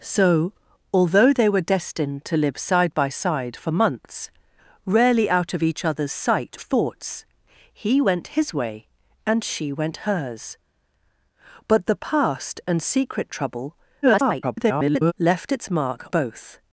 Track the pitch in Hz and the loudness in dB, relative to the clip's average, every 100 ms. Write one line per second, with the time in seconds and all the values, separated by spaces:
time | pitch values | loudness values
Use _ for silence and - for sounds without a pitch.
0 | - - 185 165 170 _ _ _ _ 185 | -2 2 4 4 0 _ _ _ _ 2
1 | 175 196 247 262 214 196 170 190 - - | 4 6 6 6 2 2 0 -2 -2 -4
2 | 143 143 - 156 147 - - 180 175 - | -4 -4 -2 0 0 -2 0 2 2 0
3 | 139 - 185 147 123 - - 165 220 120 | -2 -2 -2 -2 -4 -6 -4 0 0 0
4 | - - - _ _ _ _ _ - 214 | -12 -18 -18 _ _ _ _ _ 0 2
5 | 247 233 220 180 175 170 160 156 165 151 | 4 4 2 0 0 -2 -2 0 -4 -2
6 | 147 - - 185 123 - - 254 139 - | -4 -4 -2 -2 -2 -14 -2 0 0 -4
7 | - - _ _ _ _ _ _ 208 269 | -16 -16 _ _ _ _ _ _ 0 2
8 | 233 180 - - 302 151 117 110 _ _ | 2 0 -2 -4 -2 -2 -4 -8 _ _
9 | _ _ - 226 - - 147 139 156 160 | _ _ -2 -2 -2 -6 -4 -2 -4 -4
10 | 214 185 135 113 - - _ _ _ _ | -4 -2 -4 -8 -14 -18 _ _ _ _
11 | _ _ _ _ - - - 220 - 208 | _ _ _ _ -20 -20 0 2 2 -4
12 | - 302 202 135 - - - 170 - - | 0 0 0 -2 -8 -10 -2 -2 0 -2
13 | 262 - - - 135 120 139 _ _ _ | -2 -6 -8 -6 -6 -6 -10 _ _ _
14 | 269 208 262 143 131 117 226 147 143 151 | 2 4 2 0 -4 0 0 2 2 2
15 | 160 - 165 180 - 269 - 170 135 120 | 0 2 2 2 -2 -6 -2 -2 -2 -4
16 | - 170 127 - - - _ | -2 -2 -2 -8 -20 -20 _